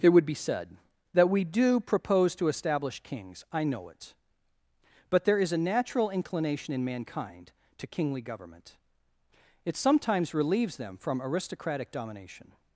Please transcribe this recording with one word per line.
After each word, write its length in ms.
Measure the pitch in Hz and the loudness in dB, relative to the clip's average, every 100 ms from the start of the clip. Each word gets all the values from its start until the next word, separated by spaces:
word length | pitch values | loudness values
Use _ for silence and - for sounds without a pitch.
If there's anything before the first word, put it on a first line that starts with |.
It 80 | 175 | 8
would 160 | 175 | 8
be 80 | 151 | 4
said, 440 | 147 - 104 87 85 _ _ _ | -6 -4 -6 -8 -16 _ _ _
that 160 | 180 180 | 4 6
we 140 | 196 | 4
do 360 | 175 190 254 247 | 2 2 4 4
propose 560 | - 196 - 196 180 | 2 -2 2 4 4
to 120 | - 165 | 2 -2
establish 540 | 143 165 147 135 - | 0 -2 -2 -4 -10
Kings. 420 | - 123 95 90 - | -12 -12 -12 -18 -8
I 120 | 160 | -4
know 260 | 156 113 85 | -2 -4 -8
it. 260 | - - _ _ _ _ _ _ _ _ _ _ | -18 -20 _ _ _ _ _ _ _ _ _ _
But 160 | 180 | 2
there 120 | 208 202 | 2 2
is 140 | 185 | 2
a 60 | 165 | 0
natural 520 | 170 226 254 262 214 | 0 0 0 0 0
inclination 640 | 190 - 170 156 143 - | -2 -4 -4 -2 -4 -4
in 120 | 135 | -4
mankind 680 | 127 123 117 160 107 87 87 _ _ - | -4 -6 -8 -8 -8 -12 -20 _ _ -16
to 100 | - | -10
Kingly 340 | - 151 135 | -4 -4 -4
Government. 560 | 120 110 87 85 - _ _ _ _ _ _ _ _ _ | -8 -12 -12 -20 -20 _ _ _ _ _ _ _ _ _
It 100 | - | -8
sometimes 580 | - 262 294 - 196 165 | 0 2 2 2 0 0
relieves 440 | 160 147 208 226 - | 0 0 0 -2 -6
them 200 | 107 92 | -12 -8
from 240 | - 131 | -4 -4
Aristocratic 680 | 131 170 - - 170 143 120 | -2 -4 -6 -8 -6 -6 -8
domination. 600 | 139 113 104 92 - - _ _ | -8 -10 -12 -16 -20 -20 _ _